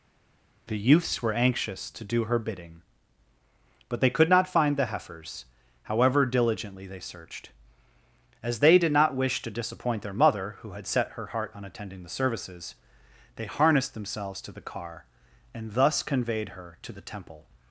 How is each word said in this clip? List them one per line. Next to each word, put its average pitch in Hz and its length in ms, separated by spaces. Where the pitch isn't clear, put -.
The 107 100
youths 135 440
were 113 100
anxious 120 600
to - 120
do 117 200
her 117 140
bidding; 87 440
but 120 120
they 127 100
could 160 180
not 185 240
find 147 240
the 135 80
heifers, 90 640
however 127 420
diligently 107 600
they 92 140
searched. - 480
As 117 160
they 160 180
did 170 160
not 147 240
wish 131 240
to 117 100
disappoint 113 520
their 101 100
mother 104 460
who 101 140
had 101 140
set - 260
her 107 160
heart 110 260
on 101 100
attending 95 380
the 87 80
services, 104 640
they 113 100
harnessed 147 500
themselves 101 460
to - 100
the 101 100
car, 85 440
and 110 200
thus 135 280
conveyed 110 480
her 87 320
to - 80
the 101 100
temple. 85 460